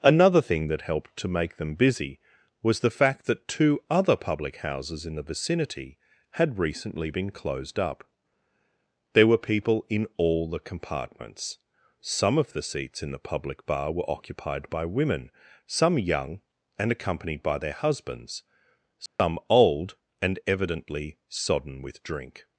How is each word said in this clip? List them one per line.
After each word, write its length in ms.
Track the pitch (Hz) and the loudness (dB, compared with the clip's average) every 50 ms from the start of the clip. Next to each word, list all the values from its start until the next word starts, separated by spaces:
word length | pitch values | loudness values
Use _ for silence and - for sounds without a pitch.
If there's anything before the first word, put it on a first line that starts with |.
| - | 8
Another 380 | 139 151 165 180 196 175 165 | 8 8 8 8 8 8 6
thing 260 | - - 87 78 78 | 4 4 0 0 2
that 140 | 76 78 76 | -2 -2 -4
helped 340 | - - 80 78 - - _ | -2 -2 -2 -2 -4 -6 _
to 100 | - - | -6 -4
make 300 | 95 90 85 85 85 - | -2 0 0 -2 -2 -4
them 180 | - 82 78 76 | -8 -6 -6 0
busy 420 | 87 123 135 123 - 73 69 67 _ _ _ _ _ _ _ _ _ - | 4 4 4 4 0 -6 -8 -8 _ _ _ _ _ _ _ _ _ 0
was 160 | 113 113 - | 0 2 4
the 100 | - 117 | 0 0
fact 360 | - - 143 135 131 - _ | 4 4 2 2 2 -2 _
that 220 | - 120 - _ | -2 -2 -2 _
two 340 | - - - 156 151 147 - _ _ | -12 0 2 4 4 4 2 _ _
other 260 | 156 180 196 180 120 | 0 2 4 4 2
public 420 | - - - 80 76 73 69 - | 2 0 -4 -4 -2 -4 -8 -8
houses 480 | - - 76 69 67 67 71 80 76 80 | -6 -6 -6 -4 -6 -6 -8 -10 -8 -8
in 100 | 82 78 | -8 -8
the 60 | 76 | -8
vicinity 760 | 73 80 80 - - - 165 170 156 - - 69 67 67 - _ _ _ _ _ _ _ | -8 -8 -8 -8 -4 -2 -2 -2 -2 -4 -6 -14 -14 -14 -16 _ _ _ _ _ _ _
had 280 | - - 170 156 120 95 | -2 -2 -2 0 0 0
recently 520 | 85 78 82 - - 110 - 78 82 80 | 0 0 -2 -4 -10 -8 -6 -4 -6 -4
been 200 | 76 90 95 101 | -4 -4 -6 -6
closed 480 | - - - 78 69 65 69 - - | -8 -6 -6 -4 -4 -4 -8 -6 -4
up. 280 | - 95 80 69 _ - _ _ _ _ _ _ _ _ _ _ _ _ _ _ _ _ _ _ _ _ _ | -2 -2 -2 -4 _ -14 _ _ _ _ _ _ _ _ _ _ _ _ _ _ _ _ _ _ _ _ _
There 160 | _ 110 110 | _ 8 8
were 100 | 113 117 | 8 8
people 460 | 110 - - 107 104 98 117 110 110 - _ | 4 2 0 -2 0 2 0 0 0 0 _
in 180 | 110 107 110 - _ | -2 -2 -2 -4 _
all 320 | - 85 82 82 82 82 82 | 0 2 2 2 0 -2 -4
the 100 | 85 78 | -6 -8
compartments. 960 | _ - 95 82 - - 80 69 60 - - _ 58 55 50 - - - - _ _ _ _ _ _ _ _ _ | _ -10 -12 -12 -8 -6 -6 -6 -6 -8 -12 _ -16 -16 -14 -12 -12 -12 -12 _ _ _ _ _ _ _ _ _
Some 380 | - - - - 107 98 131 | -10 -8 -4 0 2 2 2
of 160 | 160 139 - - | 2 0 0 -4
the 80 | 76 | -8
seats 400 | - - - 73 67 65 _ - | -8 -6 -6 -6 -8 -8 _ -10
in 100 | 80 73 | -8 -8
the 80 | 67 67 | -8 -10
public 460 | _ - - 73 - 69 69 - _ | _ -6 -6 -4 -4 -6 -10 -8 _
bar 260 | - 76 69 71 76 | -4 -4 -2 -2 -4
were 180 | 82 85 - - | -4 -4 -4 -4
occupied 600 | 76 - - - 73 - - 78 71 71 71 - | -6 -6 -8 -14 -14 -10 -8 -6 -6 -6 -6 -6
by 160 | - 80 82 | -6 -6 -6
women, 460 | 85 92 123 156 147 92 69 62 67 _ _ - - - _ _ | -4 -2 -2 0 0 -2 -4 -4 -12 _ _ -20 -20 -20 _ _
some 320 | - - - 160 175 180 | -10 0 0 2 2 2
young 420 | 139 95 85 78 73 67 69 85 101 _ _ _ _ _ _ _ | 0 0 0 0 -2 -2 -6 -12 -14 _ _ _ _ _ _ _
and 140 | - 104 117 | -4 -2 -2
accompanied 500 | 117 - - 101 87 82 - 80 78 73 | -2 -2 -2 -4 -4 -4 -4 -8 -8 -4
by 160 | - 80 73 | -2 -2 -2
their 160 | 71 76 76 69 | -2 -4 -6 -6
husbands, 680 | - - 156 151 - _ 65 62 60 60 - - - _ _ _ _ _ _ _ _ _ _ _ _ | -2 -2 -2 -2 -2 _ -12 -12 -12 -12 -14 -16 -16 _ _ _ _ _ _ _ _ _ _ _ _
some 380 | - - _ - 98 85 82 - _ _ | -20 -12 _ 0 0 0 0 -4 _ _
old 460 | 107 127 117 87 73 73 87 98 - _ _ _ _ _ | 8 8 8 6 6 0 -4 -8 -10 _ _ _ _ _
and 180 | 95 92 95 - _ | -2 -2 -2 -2 _
evidently 720 | - 98 95 98 85 82 80 - - 76 76 76 78 - _ _ | -2 0 0 0 -4 -4 -6 -6 -8 -8 -8 -8 -8 -12 _ _
sodden 540 | _ - - - - 85 71 67 71 67 67 | _ -10 -8 -2 0 0 0 -2 -6 -14 -12
with 200 | 65 64 - - _ | -12 -14 -14 -14 _
drink. 420 | - 82 71 64 62 _ - - _ _ | -8 -8 -8 -8 -12 _ -20 -20 _ _